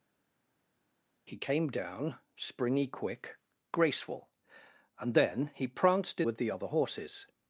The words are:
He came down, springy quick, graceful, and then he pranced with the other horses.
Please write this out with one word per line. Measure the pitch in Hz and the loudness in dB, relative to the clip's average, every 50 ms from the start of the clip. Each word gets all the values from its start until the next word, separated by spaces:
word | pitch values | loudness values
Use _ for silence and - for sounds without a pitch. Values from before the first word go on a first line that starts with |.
| _ _ _ _ _ _ _ _ _ _ _ _ _ _ _ _ _ _ _ _ _ _ _ _ _ - | _ _ _ _ _ _ _ _ _ _ _ _ _ _ _ _ _ _ _ _ _ _ _ _ _ -14
He | - | -12
came | 101 - - 143 160 165 143 | -8 -2 0 2 2 2 0
down, | 110 120 90 87 90 107 139 160 131 - _ _ _ - | 0 -4 -4 -4 -6 -4 -4 -4 -6 -8 _ _ _ -12
springy | - - - - 127 123 131 139 139 | -12 -12 -2 0 2 2 4 2 2
quick, | 127 - - 120 92 110 - - - - _ _ _ _ _ _ _ | 0 -2 -4 -4 -4 -4 -6 -10 -16 -16 _ _ _ _ _ _ _
graceful, | - 165 165 151 - - - - 135 135 - _ _ _ _ _ - - - - - - _ _ _ - | 2 4 4 4 4 -2 -6 -6 -8 -8 -8 _ _ _ _ _ -20 -20 -20 -20 -20 -20 _ _ _ -4
and | 120 120 113 | -4 4 4
then | 156 131 87 80 113 147 147 | 4 4 4 2 -2 -4 -4
he | - - 135 131 | -2 -6 -6 -6
pranced | - - - 185 185 196 190 - - - | 0 4 4 4 4 4 0 -4 -2 0
with | 165 117 113 | 0 0 0
the | - 123 110 | 0 -2 -2
other | 95 92 98 | -2 -2 -4
horses. | - 139 160 139 - - - - - - - - - _ _ _ | -2 0 0 0 0 -2 -8 -8 -8 -10 -12 -14 -16 _ _ _